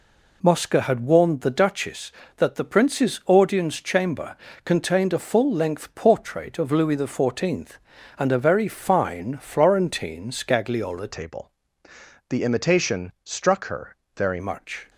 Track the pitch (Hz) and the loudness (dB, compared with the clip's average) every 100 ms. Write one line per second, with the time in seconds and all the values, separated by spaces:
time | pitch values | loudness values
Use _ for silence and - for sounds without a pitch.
0 | _ _ _ _ 175 170 - 151 120 127 | _ _ _ _ 2 2 0 0 0 -4
1 | 120 165 175 143 135 127 190 - - - | 4 6 6 2 -2 2 0 0 -10 -10
2 | - - - _ 151 - 139 196 254 - | -18 -20 -20 _ -2 -2 0 2 2 2
3 | 233 - - 190 190 196 165 - - 185 | -2 -2 4 6 6 2 -2 -6 -2 -2
4 | 185 135 - - - - - 175 - 185 | 0 -4 -10 -14 -20 -18 0 0 2 0
5 | 190 170 - 220 277 175 160 151 - - | 0 -2 0 2 2 0 -2 -4 -12 0
6 | 226 208 - - - - 139 156 156 143 | 2 2 -2 -12 -10 -6 0 2 2 0
7 | 135 - 131 - 185 117 - - _ - | -4 0 -2 0 -4 -4 -8 -20 _ -20
8 | - - 135 127 147 196 214 - - 185 | -20 -4 0 2 4 2 0 -6 0 2
9 | 98 87 98 139 - - 160 196 175 - | 2 -6 -10 -10 -8 2 4 4 0 -4
10 | 85 80 107 127 - 120 107 120 92 87 | -8 -10 -10 -10 -2 -2 0 -4 -4 -8
11 | 107 - 82 - - _ _ _ - - | -10 -12 -12 -14 -16 _ _ _ -20 -20
12 | - _ _ 123 120 117 - 180 - 95 | -20 _ _ -2 0 0 2 2 0 -4
13 | 90 _ - - 180 190 - 85 - _ | -6 _ -14 -2 0 0 -4 -10 -12 _
14 | _ - 98 90 98 - - - - | _ -4 -2 -2 -8 -10 -12 -18 -16